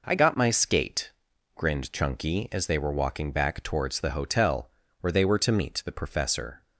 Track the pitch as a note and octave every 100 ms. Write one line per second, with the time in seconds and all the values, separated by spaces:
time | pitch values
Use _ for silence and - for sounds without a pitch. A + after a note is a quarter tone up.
0 | - C#3 D#3 - A#2+ A2+ - E2 G#1+ -
1 | - _ _ _ _ - D#2+ D2 C#2 -
2 | D2+ C2 D#2 F2+ A2+ F#2+ - D#2 D2 C#2+
3 | C#2 - D2+ C#2+ C#2+ - - D#2 C2+ -
4 | D2 C#2+ C#2+ A#2+ G2+ B1+ - _ _ _
5 | F2+ F2+ F#2+ G#2 - A2 - - - -
6 | - D#2+ C2+ - A#1+ - _